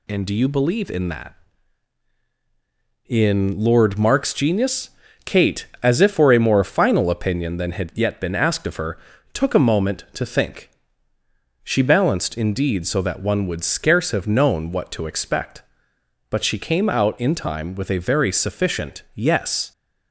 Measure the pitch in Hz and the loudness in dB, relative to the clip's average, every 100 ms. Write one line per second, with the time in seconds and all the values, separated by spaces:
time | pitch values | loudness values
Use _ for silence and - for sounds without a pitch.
0 | - 101 95 104 135 143 143 220 190 90 | -6 -6 -2 0 0 0 -2 -2 -4 -4
1 | 87 76 - - _ _ _ _ _ _ | -4 -6 -12 -20 _ _ _ _ _ _
2 | _ _ _ _ _ _ _ _ _ _ | _ _ _ _ _ _ _ _ _ _
3 | _ 117 104 101 98 92 113 120 110 98 | _ 2 2 2 0 0 4 6 4 4
4 | 107 139 - - 143 190 254 - - _ | 2 2 0 -2 -2 0 -2 -4 -10 _
5 | _ _ - 190 127 - - - 123 123 | _ _ 0 2 2 0 -14 -2 0 4
6 | 202 - 147 120 113 104 95 - 226 196 | 2 6 6 6 6 4 2 2 2 2
7 | 87 85 95 87 85 87 90 90 85 - | 0 0 -2 -2 -4 -4 -4 -4 -6 -2
8 | 110 - 90 92 147 - - - 80 - | -4 -2 -4 0 -2 -2 -8 -6 -8 -10
9 | - - _ - 269 202 120 107 98 98 | -18 -20 _ -4 2 4 4 4 0 -4
10 | - - 123 - 92 - - _ _ _ | -10 -8 -2 -2 -2 -8 -20 _ _ _
11 | _ _ _ _ _ _ - - 131 175 | _ _ _ _ _ _ -4 0 4 4
12 | 180 95 - - 107 104 143 95 82 101 | 4 0 -4 -2 -2 0 -2 -2 -2 -2
13 | 92 78 101 104 95 85 - - 147 175 | -2 -4 -2 -2 -2 -4 -6 -2 2 0
14 | - 104 107 110 143 85 82 90 - - | 0 -4 0 2 2 0 -4 -6 -6 -8
15 | 78 - - 151 - - _ _ _ _ | -8 -8 -6 -6 -6 -16 _ _ _ _
16 | _ _ _ 107 - 107 - 165 214 123 | _ _ _ -4 -2 -6 -2 -2 0 2
17 | 107 - 123 165 - 78 80 95 92 92 | 0 0 -2 -2 -4 -6 -6 -6 -4 -2
18 | 87 147 117 - - - 180 - 73 - | 0 0 0 -2 -4 -2 -4 -2 -8 -12
19 | _ - 123 165 - - - _ _ _ | _ -4 -2 -2 -4 -8 -8 _ _ _
20 | _ | _